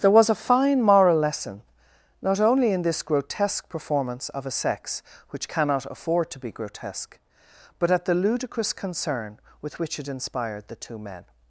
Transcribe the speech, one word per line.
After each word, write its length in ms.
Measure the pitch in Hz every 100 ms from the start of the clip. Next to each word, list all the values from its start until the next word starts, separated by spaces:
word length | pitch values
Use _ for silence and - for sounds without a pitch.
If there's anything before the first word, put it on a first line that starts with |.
There 80 | 196
was 220 | 214 226
a 40 |
fine 460 | 208 - 254 277 277
moral 380 | 220 196 185 165
lesson, 420 | 151 - 131 101 _ _ _ _ _ _
not 160 | 190 196
only 320 | 214 262 240
in 100 | 185
this 220 | 170 160
grotesque 680 | - 147 - - 202 - -
performance 600 | 156 - 143 127 123 -
of 180 | 139 131
a 40 |
sex 520 | - 147 104 - - - - _
which 180 | 143 -
cannot 380 | - 147 139 -
afford 400 | - - 170 165
to 80 | 135
be 120 | 120
grotesque, 680 | - 107 - 110 - - - _ _ _ - - _
but 140 | 170
at 140 | 180
the 100 | -
ludicrous 580 | 175 196 240 254 - 208
concern 680 | - 190 170 - 127 107 107 _ _
with 160 | 147 -
which 220 | 160 -
it 80 | 143
inspired 600 | 131 - 131 117 104 -
the 60 |
two 220 | 117 - 113
men. 280 | 104 90 - _ _